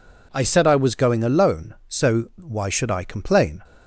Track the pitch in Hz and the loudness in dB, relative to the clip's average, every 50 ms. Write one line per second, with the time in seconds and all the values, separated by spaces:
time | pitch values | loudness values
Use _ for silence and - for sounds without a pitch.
0 | _ - - - - - - 139 127 - - 180 165 156 147 139 135 131 110 - | _ -20 -20 -20 -20 -10 -6 -4 -4 0 2 2 4 4 4 4 2 0 0 2
1 | 135 123 120 113 113 120 135 170 196 160 95 80 80 110 - - - - - - | 0 2 2 2 0 0 2 2 2 2 0 -2 -8 -16 -18 -20 -18 -14 -6 -2
2 | 151 127 113 117 117 - _ - 180 156 110 107 98 98 - - 131 113 101 90 | 0 2 2 0 -2 -6 _ -20 -14 -10 -6 -6 -4 -4 -4 -4 -4 -4 -4 -6
3 | 87 - - 104 - - 196 202 131 80 73 - - - - - _ | -6 -8 -10 -10 -2 2 2 2 2 2 -4 -14 -18 -20 -20 -20 _